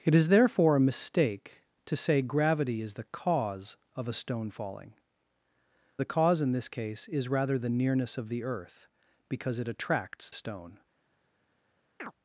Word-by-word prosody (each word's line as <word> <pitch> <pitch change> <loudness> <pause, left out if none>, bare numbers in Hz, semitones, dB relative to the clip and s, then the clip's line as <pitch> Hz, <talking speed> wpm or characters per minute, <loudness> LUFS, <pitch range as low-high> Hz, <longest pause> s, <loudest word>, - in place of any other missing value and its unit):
It 160 - +5
is 165 0 +7
therefore 195 - +7
a 135 -1 +6
mistake 130 - -1 0.2
to - - -2
say 140 -4 +2
"gravity 145 -3 +1
is 110 -2 -8
the 115 - -10
cause 105 - -3 0.2
of 130 -2 -6
a 120 - -3
stone 115 -2 -4
falling;" 100 -1 -11 1.0
the 135 - -1
cause 160 +2 +3
in 130 -3 +1
this 125 -2 -2
case 110 -2 -7
is 135 -5 -3
rather 135 0 +1
the 120 -1 -3
nearness 130 0 0
of 115 -4 -6
the 120 0 -5
earth, 110 -9 -8 0.4
because 125 -2 -4
it 120 -1 -4
attracts 115 - -3
stone. 100 -3 -9
125 Hz, 150 wpm, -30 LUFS, 110-150 Hz, 1.0 s, is